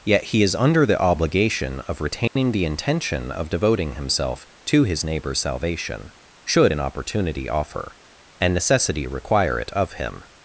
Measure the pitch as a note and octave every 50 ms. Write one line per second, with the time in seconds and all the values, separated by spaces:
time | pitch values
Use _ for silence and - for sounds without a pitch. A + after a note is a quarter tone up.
0 | _ G#2 G2+ G2 - - - A2 G#2 F#2+ F#2+ D#2+ A#2+ D3 E3 E3 D3 G#2+ G2 -
1 | F#2 F2+ E2+ D2+ E2 D2+ D#2+ F#2 G#2+ A2+ - - - C2 C2+ C2 - - D#2+ -
2 | D#2 D2 - - - A#2 - C3+ C3 B2+ G#2+ G2+ F2 D#2 D2+ D2+ - - D3+ E3+
3 | - - D#2+ C2+ B1 B1+ - - E2 D#2+ - E2 G2+ G#2+ A2+ F#2+ E2 D2 B1+ C2+
4 | C#2 C2 - - C#2+ C2 A#1+ - - - - - - - - D3 C#3 G2+ E2+ D2
5 | - D#2 D#2+ D2+ - C#2 C2+ - - D2+ C2 C2 D#2 E2+ E2+ E2 - - B1 G1+
6 | G#1+ - - - - - - - - - - E3+ D3 E2+ E2+ D2 C#2 C#2+ - -
7 | - - - G#2+ F#2+ E2 C#2+ C#2 C2 A1+ B1 D2+ D2 - - - G1+ - - -
8 | - - - - - - - - F2+ F2+ F2+ F2 - - C3+ B2+ - - D#2 D2+
9 | C2+ B1+ C2+ B1+ - - A2 G#2 F#2+ D2 A#1+ A#1 A#1 - - G2 F#2+ - - -
10 | C2+ A1+ G1+ G1+ - - - -